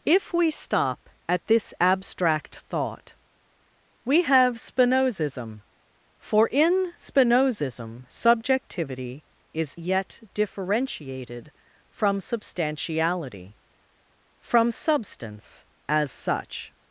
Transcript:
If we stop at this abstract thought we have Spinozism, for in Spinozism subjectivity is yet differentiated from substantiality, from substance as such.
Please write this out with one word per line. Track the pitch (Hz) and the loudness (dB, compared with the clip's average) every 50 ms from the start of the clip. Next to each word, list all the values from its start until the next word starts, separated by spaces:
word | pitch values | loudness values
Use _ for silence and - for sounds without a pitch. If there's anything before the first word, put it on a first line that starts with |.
| _ | _
If | 277 320 392 - - - | 4 2 2 2 0 0
we | 339 339 320 | 2 2 2
stop | - - - - - 175 143 131 123 _ _ - _ _ _ - | 0 -4 -4 0 0 2 2 0 -2 _ _ -20 _ _ _ -2
at | 175 180 _ | -2 -2 _
this | - 220 226 - - - _ | 2 2 2 2 -2 -2 _
abstract | 175 185 190 190 185 - - - 185 165 156 151 - - - | 4 4 4 2 -2 -12 -4 0 2 2 2 0 -4 -10 -20
thought | - - _ - 156 135 113 110 - _ - - _ _ _ _ _ _ _ _ _ _ _ _ _ _ _ _ _ _ | -20 -10 _ -4 -2 -2 -2 -6 -10 _ -20 -20 _ _ _ _ _ _ _ _ _ _ _ _ _ _ _ _ _ _
we | 233 285 330 339 | 0 2 2 4
have | 254 277 262 254 254 240 | 4 4 4 4 4 0
Spinozism, | 226 - - _ - 247 247 254 262 262 262 208 - 156 143 - 131 117 113 107 107 _ _ _ _ _ _ _ _ _ _ _ | -4 -10 -4 _ 2 4 4 4 2 2 0 0 0 -2 -2 -2 -6 -8 -8 -10 -12 _ _ _ _ _ _ _ _ _ _ _
for | _ - - - 214 220 | _ -6 0 4 4 4
in | - - 277 311 339 359 381 370 349 - | 4 4 2 4 4 4 2 0 -2 -6
Spinozism | - - - _ 277 254 233 240 254 269 269 226 - 151 135 - - 117 113 113 123 127 _ | -12 -18 0 _ 4 4 6 4 4 4 2 0 0 -4 -4 -4 -6 -10 -10 -10 -12 -14 _
subjectivity | - - - 233 240 226 226 - 262 262 _ _ - - 160 135 131 127 127 120 123 147 _ _ _ _ _ _ - | -16 2 4 4 4 4 2 0 0 0 _ _ -6 -6 -4 -4 -4 -6 -6 -8 -8 -10 _ _ _ _ _ _ -4
is | 156 160 147 - | -4 -4 -4 -6
yet | 170 165 175 190 190 190 _ - - - - _ | -8 -4 -2 -2 -2 -2 _ -14 -18 -18 -10 _
differentiated | - 208 - - - 185 180 202 240 269 - - - 151 131 131 131 127 - 120 120 117 151 _ _ _ _ _ _ _ _ | -2 -2 -2 -2 -8 -2 -2 0 0 0 -4 -6 -10 -8 -8 -8 -8 -8 -8 -10 -10 -10 -14 _ _ _ _ _ _ _ _
from | _ - 214 202 196 196 | _ 0 0 0 0 0
substantiality, | - - 240 220 - - - - 160 151 151 - - - 156 160 160 170 180 180 151 127 107 95 90 98 107 _ _ _ _ _ _ _ _ _ _ _ _ _ _ _ _ _ | -2 -4 -6 -6 -6 -8 -4 -2 -2 -2 -2 -6 -6 -4 -2 0 0 0 0 -2 -4 -8 -10 -12 -14 -16 -18 _ _ _ _ _ _ _ _ _ _ _ _ _ _ _ _ _
from | _ - - 233 233 240 | _ 0 2 2 2 2
substance | 226 - - - 302 277 208 - - _ - 107 107 104 - - - - - _ _ _ _ - | -2 -2 0 0 0 0 -2 -6 -12 _ -10 -10 -10 -12 -14 -16 -18 -18 -20 _ _ _ _ -2
as | 151 151 151 139 | 0 0 0 -2
such. | - - - 185 143 - - _ - - - - _ _ _ _ | -6 -6 -4 -2 -2 -2 -4 _ -12 -12 -12 -14 _ _ _ _